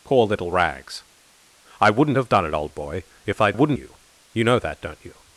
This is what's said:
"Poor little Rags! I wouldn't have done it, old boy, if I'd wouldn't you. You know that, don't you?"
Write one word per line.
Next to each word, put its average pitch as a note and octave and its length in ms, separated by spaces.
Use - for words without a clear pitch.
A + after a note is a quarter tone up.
"Poor B2+ 240
little F#2 240
Rags! D#2+ 520
I G#2 100
wouldn't C3 280
have C3 120
done G2 160
it, D#2 80
old D2+ 220
boy, D2+ 280
if G#2 160
I'd G#2 160
wouldn't C3 280
you. - 240
You A2+ 120
know A#2+ 140
that, D2+ 240
don't D#2 220
you?" - 140